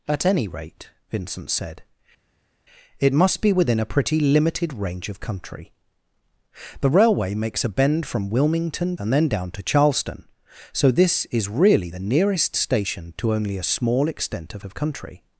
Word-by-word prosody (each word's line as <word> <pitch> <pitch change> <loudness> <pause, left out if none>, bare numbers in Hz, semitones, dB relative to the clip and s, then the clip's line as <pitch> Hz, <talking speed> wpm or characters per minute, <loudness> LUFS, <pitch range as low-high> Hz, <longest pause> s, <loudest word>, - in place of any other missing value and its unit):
"At 150 +2 -1
any 185 - +2
rate," 90 - -13 0.2
Vincent - - -6
said, - - -3 1.2
"it 135 -1 +3
must 180 +6 +3
be 210 -2 +4
within 165 -12 +2
a 110 - -3
pretty 155 +2 +1
limited 155 +2 +2
range 95 -4 -6
of 100 - -9
country. 100 -6 -10 1.1
The 135 - +2
railway 190 - +4
makes 110 +2 -2
a - - 0
bend 145 - +1
from 100 -1 -4
Wilmington 165 - -1
and 110 +5 -3
then 155 +3 +4
down 90 -6 -3
to 100 - -10
Charleston, 145 +5 +1 0.5
so 135 -2 +4
this 180 +5 +3
is 110 -4 0
really 115 - +3
the 90 +2 -10
nearest 160 - +1
station 95 -8 -1
to 115 -2 -1
only 105 -2 -2
a 90 - -7
small 125 - +1
extent 85 - -6
of 100 -1 -11
of 100 0 -13
country." 150 +4 -7
135 Hz, 165 wpm, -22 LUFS, 100-160 Hz, 1.2 s, be